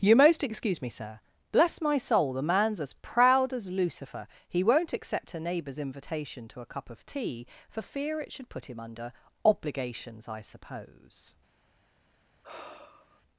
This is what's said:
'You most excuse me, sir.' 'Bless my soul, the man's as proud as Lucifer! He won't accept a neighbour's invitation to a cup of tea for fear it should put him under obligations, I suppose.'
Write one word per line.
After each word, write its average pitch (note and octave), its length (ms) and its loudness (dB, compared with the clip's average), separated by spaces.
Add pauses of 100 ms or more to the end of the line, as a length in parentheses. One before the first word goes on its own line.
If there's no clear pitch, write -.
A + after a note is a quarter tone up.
'You G#3 120 10
most D4 280 8
excuse G#3+ 380 -2
me, B2 80 -4
sir.' A2 300 -8 (320)
'Bless E4 300 4
my D4 160 2
soul, F3+ 340 2
the B2+ 100 -2
man's G3 380 2
as C#3 140 -6
proud B3+ 580 4
as G#3 180 -6
Lucifer! D#3+ 580 -2 (200)
He F3+ 160 0
won't C#4+ 300 4
accept - 400 -6
a D#3+ 80 -6
neighbour's D#3+ 360 -4
invitation C#3 720 -6
to B2 140 -12
a A#2+ 40 -10
cup - 240 -10
of - 160 -14
tea D3 400 -6 (240)
for A3 120 -8
fear D4+ 400 -6
it - 100 -10
should - 160 -12
put - 220 -12
him A3+ 100 -10
under A2+ 320 -10 (320)
obligations, B2 880 -2
I A2 100 -8
suppose.' - 960 -14 (2000)